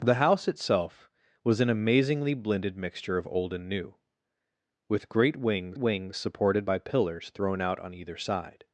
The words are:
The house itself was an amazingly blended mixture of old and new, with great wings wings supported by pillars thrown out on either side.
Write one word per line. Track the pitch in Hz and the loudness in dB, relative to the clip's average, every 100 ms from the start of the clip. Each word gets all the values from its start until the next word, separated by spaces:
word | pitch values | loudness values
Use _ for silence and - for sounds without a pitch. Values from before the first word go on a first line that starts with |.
The | 117 | 4
house | 123 151 190 - | 4 4 4 0
itself | - - 95 85 - - _ _ _ | -4 0 2 0 -10 -20 _ _ _
was | 117 110 | 0 2
an | 120 | 2
amazingly | 110 110 127 135 147 143 | 2 4 4 4 0 -2
blended | 139 107 98 98 | -2 0 0 0
mixture | 95 92 - - 90 | -4 -8 -8 -2 -2
of | - | 0
old | 92 90 | -4 -2
and | 90 90 | -6 -4
new, | 98 - _ _ _ _ _ _ _ _ _ _ | -6 -6 _ _ _ _ _ _ _ _ _ _
with | 110 - | -2 0
great | 110 131 151 | 2 2 2
wings | 117 101 90 113 | 0 0 -4 -2
wings | 120 98 95 - | 0 0 -4 -8
supported | 101 - 101 101 | -8 0 2 2
by | 98 95 | 0 -2
pillars | - 139 92 82 - | 0 0 0 -4 -12
thrown | - 98 95 | -4 -2 0
out | 92 90 | -2 -2
on | 92 | -8
either | 90 85 85 | -12 -12 -10
side. | - 95 85 - - | -4 -4 -4 -16 -20